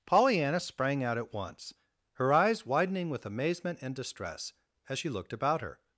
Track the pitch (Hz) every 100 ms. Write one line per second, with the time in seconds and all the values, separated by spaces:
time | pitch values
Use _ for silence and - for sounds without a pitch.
0 | - 185 262 202 139 170 - - 131 139
1 | 123 117 113 107 87 - - - _ _
2 | _ - 131 151 202 220 117 139 185 190
3 | 175 127 104 107 151 175 175 170 131 135
4 | 123 - 90 - - _ _ _ - 135
5 | 160 104 87 107 139 156 101 - _